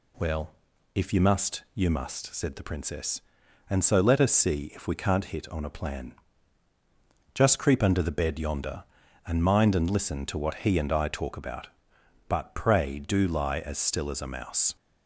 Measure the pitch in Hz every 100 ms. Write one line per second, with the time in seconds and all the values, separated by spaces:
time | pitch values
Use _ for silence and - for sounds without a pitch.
0 | _ - 82 78 78 _ _ _ _ -
1 | 90 98 95 98 - - _ - 90 71
2 | 64 - - - 82 69 - 73 - 71
3 | - - _ _ _ _ _ 95 - 98
4 | 101 135 139 - 92 73 71 - - 82
5 | 101 95 - 80 - 78 76 - 78 67
6 | 62 - _ _ _ _ _ _ _ _
7 | _ _ _ - 135 - - 131 101 90
8 | 82 78 82 73 76 71 67 69 - _
9 | _ _ - 82 87 101 110 95 85 101
10 | - 69 65 78 76 - 110 90 73 78
11 | 76 - 71 - 67 62 - _ _ _
12 | _ _ _ 85 - - 113 101 71 71
13 | 73 98 95 78 71 73 73 71 - -
14 | 73 69 67 64 - - - - _ _